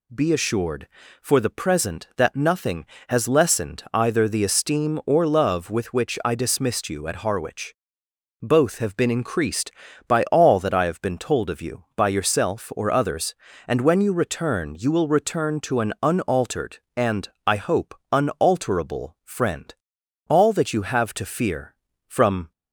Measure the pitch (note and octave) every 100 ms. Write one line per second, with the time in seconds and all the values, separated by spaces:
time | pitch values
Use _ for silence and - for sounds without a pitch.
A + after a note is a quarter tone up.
0 | _ A#2+ D#3 D3+ - G#2+ E2+ C#2+ - _
1 | - _ - C#3 G#2+ - F#3 F3+ G2 D#2+
2 | - - B2 C3+ D3+ F#3 A2+ E2+ - -
3 | - A#2+ A#2 C#3 E3+ - D2+ D2+ - A2
4 | A#2 A2+ A2 G#2+ G2 - - D3 D3+ D#3
5 | - D3 E3 D#3 B2+ F2+ E2+ A2 - B2
6 | A2+ - A#2+ A#2+ B2 - C3 - - D2
7 | D2+ - A2 G2 D2+ - - _ _ _
8 | _ _ _ _ A#2 D#3+ B2 - A2 -
9 | B2 A#2 A#2+ - - - - - - -
10 | _ A#2 - E3 E3 G2+ F#2 F#2 F2 D#2+
11 | G2 F2 - C#3+ F2+ E2 E2 - _ -
12 | G#2 G2 F2+ - G#2 A2 - - G#2 B2+
13 | G2 D#2+ - - - - - B2 C3+ F3+
14 | G3+ F3 D3+ - E3 G#2 D2+ D#2+ B2 E3
15 | D#3 D3+ - E3+ D#3 D3+ - B2+ G#2+ -
16 | D3 F3+ - C3 B2 F2 C2+ - _ -
17 | A#2 G#2 - _ - G#2+ - C#3 - -
18 | _ C3+ C#3+ - E3 F3+ - F#2 C#2+ C#2
19 | C2 _ - - A#2 D2+ - - _ _
20 | _ _ _ D#3+ A3 G3 C3+ A2 G2 B2
21 | A#2 - - - A2+ D2+ - _ _ _
22 | _ - A2 F#2 E2 _ _